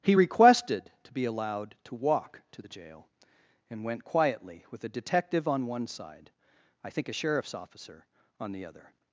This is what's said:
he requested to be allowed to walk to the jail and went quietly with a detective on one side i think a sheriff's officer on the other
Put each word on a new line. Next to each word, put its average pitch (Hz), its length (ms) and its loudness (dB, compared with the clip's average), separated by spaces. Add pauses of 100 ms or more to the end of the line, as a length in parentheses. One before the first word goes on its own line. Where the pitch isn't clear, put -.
he 196 140 6
requested 190 760 6 (120)
to - 100 -20
be 127 120 -2
allowed 107 500 -6 (100)
to 131 100 -12
walk 131 480 -2 (100)
to - 100 -16
the 104 80 -18
jail 80 400 -18 (640)
and 110 140 -10
went 117 200 -6
quietly 110 680 -2
with 113 140 -12
a 117 40 -8
detective 160 600 -2
on 135 180 -2
one 120 200 -6
side 78 440 -16 (540)
i 101 60 -10
think - 200 -8
a 117 60 -10
sheriff's 151 400 -4
officer 90 520 -18 (340)
on 104 120 -8
the 95 140 -10
other - 280 -20 (180)